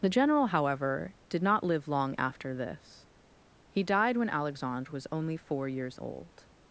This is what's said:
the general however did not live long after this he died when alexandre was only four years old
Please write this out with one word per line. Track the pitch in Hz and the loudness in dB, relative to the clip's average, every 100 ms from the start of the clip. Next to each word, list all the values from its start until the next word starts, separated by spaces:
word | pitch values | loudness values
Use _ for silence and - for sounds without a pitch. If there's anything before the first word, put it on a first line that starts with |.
the | 196 | 4
general | 240 285 294 247 | 4 4 4 4
however | 170 143 139 135 135 180 - - | 4 2 0 -2 -2 -6 -12 -6
did | 170 | 0
not | 190 214 | 2 2
live | 180 160 143 | 2 0 0
long | 143 135 139 | 0 0 0
after | 131 - 135 | -2 -2 -8
this | 127 120 - - - - - - - _ - - | -6 -6 -8 -16 -20 -20 -20 -20 -20 _ -20 -4
he | 196 | -2
died | 185 196 233 240 | 2 2 4 2
when | 226 | 0
alexandre | 147 147 139 131 127 131 | 0 -2 -4 -4 -4 -6
was | 143 - | -8 -6
only | 160 160 | -4 -2
four | 160 - 139 135 | -4 -4 -4 -2
years | 131 127 - | -4 -6 -8
old | - 65 170 - - - - | -10 -10 -14 -20 -20 -20 -20